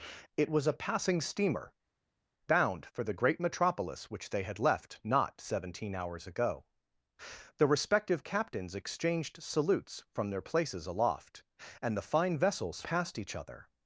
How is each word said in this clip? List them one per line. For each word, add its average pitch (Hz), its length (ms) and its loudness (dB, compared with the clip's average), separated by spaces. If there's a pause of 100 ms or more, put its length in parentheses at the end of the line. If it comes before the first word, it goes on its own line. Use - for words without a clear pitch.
(340)
It 151 140 4
was 151 160 2
a 147 80 4
passing 185 480 0
steamer, - 540 0 (720)
bound 123 420 2
for 120 180 -4
the 104 80 0
great 127 260 2
metropolis 165 720 0
which - 200 -8
they 101 120 0
had 98 160 -6
left 127 420 0
not 117 380 0
seventeen 95 560 -4
hours 87 320 -6
ago. 92 380 -2 (920)
The 151 100 8
respective 165 580 2
captains 98 520 -4
exchanged - 680 -2
salutes - 640 0 (100)
from 104 160 -2
their 98 120 -2
places 101 460 -2
aloft, 95 580 -2 (360)
and 113 140 0
the 98 100 -4
fine 170 320 2
vessels 131 440 0
past 170 380 -2
each 98 180 -6
other. - 320 -12 (160)